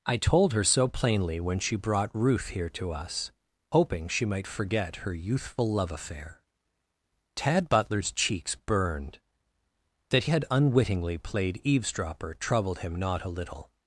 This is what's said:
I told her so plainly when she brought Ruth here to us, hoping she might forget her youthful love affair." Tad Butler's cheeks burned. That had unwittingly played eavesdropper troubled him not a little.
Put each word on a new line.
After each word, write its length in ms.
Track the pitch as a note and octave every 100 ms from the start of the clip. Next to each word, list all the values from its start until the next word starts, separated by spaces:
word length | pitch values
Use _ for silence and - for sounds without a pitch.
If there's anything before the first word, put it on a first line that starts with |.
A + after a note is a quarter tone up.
I 120 | - A#2+
told 360 | - E3 G3
her 100 | G#2+
so 240 | F#2+ - B2+
plainly 520 | - A#2+ G#2+ F2 E2
when 200 | F2 F#2
she 160 | -
brought 340 | G#2+ A2 G2+ G2+
Ruth 340 | A2 B2 A#2 -
here 200 | G2+ E2+
to 220 | - F#2
us, 400 | D2+ E2 - - _ _ _ _
hoping 360 | D3+ F3 F2 D#2+
she 180 | -
might 220 | A2 G2 G2
forget 500 | - G2 A2 F2+ -
her 160 | G2+
youthful 580 | E2+ F#2 C3 - - A2+
love 200 | G#2 F2+
affair." 500 | D2+ - D2+ D#2 - _ _ _ _ _ _ _ _ _
Tad 340 | - C#3 F3 F3+
Butler's 420 | A2 G#2 G#2 F#2
cheeks 440 | - - F#2+ -
burned. 640 | - - G#2 F2+ D2+ C#2+ - _ _ _ _ _ _ _ _ _
That 160 | C3 C#3+
had 200 | D#3+ -
unwittingly 680 | C3 C#3+ B2 G#2+ F#2 E2+ E2+
played 420 | - G#2+ F#2+ F2+
eavesdropper 680 | C#3 C#3 G#2+ - E2+ D#2+ D#2+
troubled 460 | - - A#2 F#2+ F2
him 140 | F2+
not 300 | F2 F#2+ F2+
a 60 | F#2+
little. 400 | F2 E2+ D2+ - _